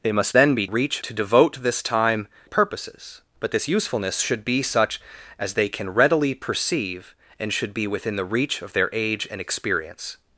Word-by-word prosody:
They 110 - +1
must 105 +2 0
then 135 +2 +7
be 105 -4 0
reach 115 +8 -1
to 120 - -8
devote 125 +7 +4
this 120 -1 0
time 110 -2 +1 0.2
purposes, - - -3 0.2
but - - -4
this - - -1
usefulness 155 - -1
should 110 -3 0
be 125 +3 +1
such - - +1 0.4
as 100 -1 -4
they 100 - +2
can 100 -2 -7
readily 145 - +4
perceive 90 -7 -3 0.3
and 105 -1 -4
should 100 - -2
be 110 -2 -2
within 105 +1 -4
the 95 - -2
reach 115 +9 -1
of - - -13
their - - +2
age 110 -1 -1
and - - -9
experience. - - -4
110 Hz, 185 wpm, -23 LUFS, 100-130 Hz, 0.4 s, then